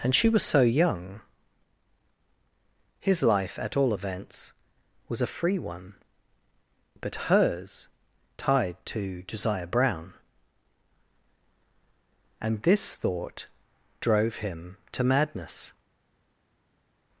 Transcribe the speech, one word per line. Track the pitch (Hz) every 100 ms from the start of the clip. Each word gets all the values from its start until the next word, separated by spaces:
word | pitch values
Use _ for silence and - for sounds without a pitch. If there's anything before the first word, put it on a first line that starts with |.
And | 131
she | - 226
was | 220
so | - 147
young. | 123 127 170 92 92 101 _ _ _ _ _ _ _ _ _ _ _ _ _ _ _ _ _ _
His | - 170
life, | 127 101 95 -
at | 113 143
all | 135
events, | 98 98 92 - - - _ _ _ _ _ _
was | 117
a | 123 -
free | 175 196
one; | 98 87 95 - _ _ _ _ _ _ _ _ _ -
but | 104 - -
hers | 196 139 87 98 - - _ _ _ _ -
tied | - 135 95 87 -
to | 110 98 90 90
Josiah | 107 117 98 87
Brown! | 110 131 82 85 - _ _ _ _ _ _ _ _ _ _ _ _ _ _ _ _ _ _ _ _ _ _
And | 110 110
this | 165 202 - -
thought | 101 90 87 - - _ _ _ _ _
drove | 120 107 113 -
him | 101 82 87 92 _
to | -
madness. | 127 135 151 95 80 - - _ _ _ _ _ _ _ _ _ _ _ _ _ _ _